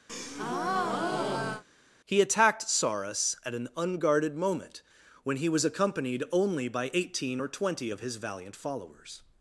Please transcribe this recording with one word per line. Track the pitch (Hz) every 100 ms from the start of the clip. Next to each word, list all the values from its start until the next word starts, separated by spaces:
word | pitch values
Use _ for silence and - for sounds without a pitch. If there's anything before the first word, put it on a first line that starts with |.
| - 254 - - 226 359 359 381 349 - 339 - - - - 214 - _ _ _
He | - 196
attacked | 190 202 226 214 -
Sarus | - 131 104 98 104 - -
at | 127
an | 120 120 -
unguarded | 175 180 156 151 156
moment, | 147 190 165 92 - _ - - -
when | 131 135
he | 165
was | 156
accompanied | 156 - 202 185 131 123 139
only | 180 202 160 123
by | 123 131
eighteen | 180 180 - 135 127
or | 139
twenty | - 196 165 120
of | 101
his | 127 113
valiant | 110 98 92
followers. | - 147 135 85 73 - - - _